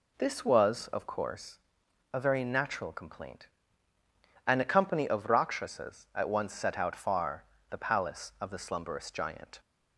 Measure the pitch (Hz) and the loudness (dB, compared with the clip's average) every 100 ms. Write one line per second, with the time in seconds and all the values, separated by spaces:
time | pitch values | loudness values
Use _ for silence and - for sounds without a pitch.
0 | _ - 269 277 254 117 101 117 - 104 | _ -4 -4 -2 6 8 8 4 -6 -6
1 | - - 62 90 - - _ _ _ _ | -6 -4 -4 -6 -14 -20 _ _ _ _
2 | _ 135 139 135 123 131 139 - 90 - | _ 0 2 2 2 0 0 -6 -8 -8
3 | 87 - 67 - - _ _ _ _ _ | -14 -14 -14 -14 -20 _ _ _ _ _
4 | _ _ _ _ - 127 123 196 190 160 | _ _ _ _ 2 2 6 4 4 0
5 | 139 104 101 117 - - 92 - - - | 2 0 4 4 4 -4 -8 -10 -12 -14
6 | - - 98 104 104 - 101 92 90 - | -10 -4 0 0 0 -2 -2 0 -2 -2
7 | - 95 80 73 - _ _ - - - | 0 0 0 -6 -14 _ _ -10 0 0
8 | 87 - - _ 95 92 - 87 82 73 | 0 -6 -16 _ -10 -8 -6 -6 -4 -8
9 | - - 78 - - - _ _ _ | -8 -6 -6 -8 -18 -20 _ _ _